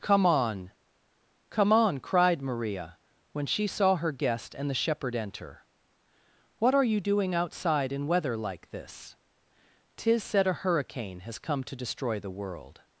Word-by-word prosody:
"Come 200 Hz, -2 st, +4 dB
on! 115 Hz, -, +2 dB, 0.8 s
Come 205 Hz, -1 st, +3 dB
on!" 220 Hz, -9 st, +5 dB
cried 180 Hz, 0 st, +3 dB
Maria, 115 Hz, -8 st, -5 dB, 0.4 s
when 145 Hz, -1 st, -3 dB
she 210 Hz, +8 st, +1 dB
saw 190 Hz, -1 st, +3 dB
her 165 Hz, -1 st, -1 dB
guest 120 Hz, -4 st, -3 dB
and 140 Hz, +1 st, -4 dB
the 135 Hz, -2 st, 0 dB
shepherd 150 Hz, -6 st, -1 dB
enter. 110 Hz, -4 st, -8 dB, 0.9 s
"What 245 Hz, +4 st, +4 dB
are 275 Hz, 0 st, +6 dB
you 220 Hz, -4 st, +2 dB
doing 200 Hz, -2 st, +1 dB
outside 160 Hz, -5 st, 0 dB
in 140 Hz, +1 st, -3 dB
weather 160 Hz, -8 st, +1 dB
like 110 Hz, -2 st, -7 dB
this? -, -, -12 dB, 0.8 s
'Tis 230 Hz, -1 st, +2 dB
said 195 Hz, -3 st, +2 dB
a 185 Hz, 0 st, -1 dB
hurricane 130 Hz, -, -2 dB
has 110 Hz, +4 st, -9 dB
come 145 Hz, -4 st, -3 dB
to -, -, -9 dB
destroy 125 Hz, -2 st, -3 dB
the 100 Hz, -2 st, -8 dB
world. 95 Hz, -6 st, -10 dB
145 Hz, 155 wpm, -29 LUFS, 115-190 Hz, 0.9 s, are